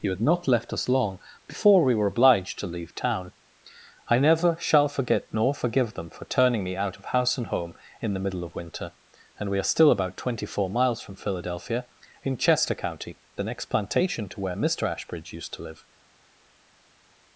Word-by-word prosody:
You 100 - -1
had 95 +2 -4
not 175 +7 +2
left 120 -3 +2
us - - -2
long 115 -8 +1 0.3
before 200 -4 +5
we 130 -3 +3
were 105 -1 +2
obliged 110 -2 +4
to 100 - -3
leave 85 -1 -8
town. 100 -8 -2 0.8
I 120 - +4
never 165 +4 +4
shall 145 -3 +4
forget 135 -3 0
nor 110 +5 +2
forgive 120 -3 0
them 85 0 -8
for - - -13
turning 125 -5 +2
me 95 0 -4
out 100 0 -3
of 100 - -20
house 125 +1 +1
and 120 - -4
home 85 -1 -4 0.3
in 105 - -1
the 95 - -3
middle 95 -2 -3
of 85 -1 -10
winter, 85 -2 -7 0.5
and 105 - -3
we 100 0 0
are - - -1
still 150 +10 +6
about 95 -1 -1
twenty 115 -4 -4
four 100 -2 -2
miles 120 +3 +1
from 95 - -12
Philadelphia, 95 +6 -4 0.4
in 135 -1 -2
Chester - - +3
County, - - -7 0.2
the - - -3
next - - -5
plantation 110 - 0
to 100 - -10
where 95 -2 -3
Mister - - 0
Ashbridge - - -7
used - - -9
to - - -8
live. 80 -1 -12
110 Hz, 195 wpm, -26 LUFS, 95-130 Hz, 0.8 s, still